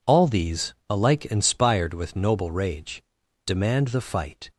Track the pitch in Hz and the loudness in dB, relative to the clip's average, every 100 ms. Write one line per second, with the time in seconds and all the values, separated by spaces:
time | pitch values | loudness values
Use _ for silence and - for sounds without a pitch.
0 | - 156 170 104 82 80 - - _ 104 | 6 4 6 2 -2 -4 -8 -10 _ 0
1 | 117 147 - 107 - - 120 104 85 85 | 2 2 0 0 0 2 2 2 -2 -4
2 | 85 95 101 107 87 87 95 76 - - | -6 -2 0 0 -2 -4 -4 -6 -12 -16
3 | _ _ _ _ - 92 104 131 139 123 | _ _ _ _ -4 -2 0 0 0 -2
4 | - 98 73 - - | -4 -6 -6 -14 -20